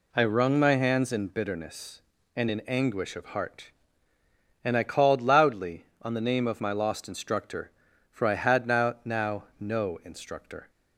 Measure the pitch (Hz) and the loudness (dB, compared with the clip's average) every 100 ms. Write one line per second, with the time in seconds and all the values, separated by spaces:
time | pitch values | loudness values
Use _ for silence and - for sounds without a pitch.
0 | _ - 113 113 127 143 143 135 127 131 | _ 0 2 4 2 4 4 4 2 2
1 | 131 113 95 113 101 85 76 - - - | 0 -2 -4 -4 -4 -6 -10 -14 -18 -20
2 | _ _ _ - 117 107 - 127 131 101 | _ _ _ -4 -2 -2 -4 -2 0 -2
3 | 87 87 - 104 90 - - _ _ _ | -6 -8 -8 -6 -6 -10 -20 _ _ _
4 | _ _ _ _ _ _ 123 120 110 - | _ _ _ _ _ _ -2 0 0 4
5 | 139 135 120 143 151 107 90 85 _ _ | 4 4 6 6 6 2 -8 -8 _ _
6 | 117 113 117 127 120 107 104 104 107 104 | -6 -4 0 0 0 -2 -4 -2 -2 -4
7 | - 92 - 104 - 87 - _ _ _ | -10 -12 -4 -4 -4 -10 -10 _ _ _
8 | _ - 113 98 123 127 117 120 120 - | _ -2 0 2 2 2 2 2 0 -2
9 | 113 113 107 104 - _ 104 113 101 82 | -6 -2 -2 -4 -10 _ -4 -2 -2 -6
10 | 87 78 - 78 _ 82 - _ _ | -12 -16 -12 -12 _ -16 -16 _ _